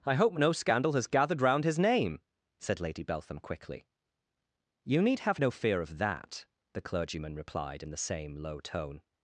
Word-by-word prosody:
"I 135 Hz, -1 st, +3 dB
hope 225 Hz, -, +5 dB
no 150 Hz, 0 st, +5 dB
scandal 160 Hz, -1 st, +2 dB
has 125 Hz, -5 st, +1 dB
gathered 145 Hz, +2 st, +3 dB
round 130 Hz, +3 st, +5 dB
his 165 Hz, -1 st, +2 dB
name," 180 Hz, -, +3 dB, 0.4 s
said -, -, -2 dB
Lady 80 Hz, -2 st, -6 dB
Beltham -, -, -6 dB
quickly. -, -, -10 dB, 1.0 s
"You 145 Hz, +7 st, +3 dB
need 250 Hz, +6 st, +4 dB
have 200 Hz, -7 st, 0 dB
no 135 Hz, -4 st, +3 dB
fear 105 Hz, -7 st, +1 dB
of 80 Hz, -1 st, -10 dB
that," 100 Hz, -9 st, -3 dB, 0.3 s
the -, -, -7 dB
clergyman 80 Hz, -3 st, -5 dB
replied 70 Hz, -1 st, -7 dB
in 75 Hz, -, -10 dB
the 75 Hz, -, -11 dB
same 75 Hz, -6 st, -4 dB
low 75 Hz, -1 st, -8 dB
tone. 75 Hz, -1 st, -7 dB
105 Hz, 180 wpm, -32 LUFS, -, 1.0 s, hope